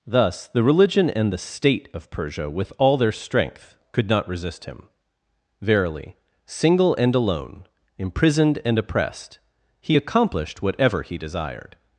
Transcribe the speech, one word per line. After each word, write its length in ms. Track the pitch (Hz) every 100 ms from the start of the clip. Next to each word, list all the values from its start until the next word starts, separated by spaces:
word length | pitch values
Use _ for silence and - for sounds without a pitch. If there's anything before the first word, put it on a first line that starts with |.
Thus 420 | - 123 98 - -
the 160 | 123
religion 460 | 117 160 196 202 165
and 220 | 110 110
the 80 | 92
state 500 | - - 143 123 -
of 180 | 85 -
Persia 400 | - 76 76 73
with 220 | 80 95 -
all 200 | 135 143
their 140 | 113
strength 640 | - - 123 69 - - _ _
could 160 | - 104
not 200 | 107 -
resist 360 | 90 87 -
him. 240 | - 65 - _ _ _ _ _ _ _
Verily, 560 | 98 107 90 76 90 - _ _ -
single 500 | - 156 180 180 -
and 180 | 123
alone, 520 | 123 110 80 64 82 - _ _ -
imprisoned 640 | 92 - 160 147 151 147
and 140 | 120 110
oppressed, 640 | 107 107 80 - - - _ _ _ _
he 180 | -
accomplished 640 | 156 - 226 233 82 78 -
whatever 420 | 98 - 127 95
he 140 | 69 87
desired. 600 | 78 85 76 60 - - _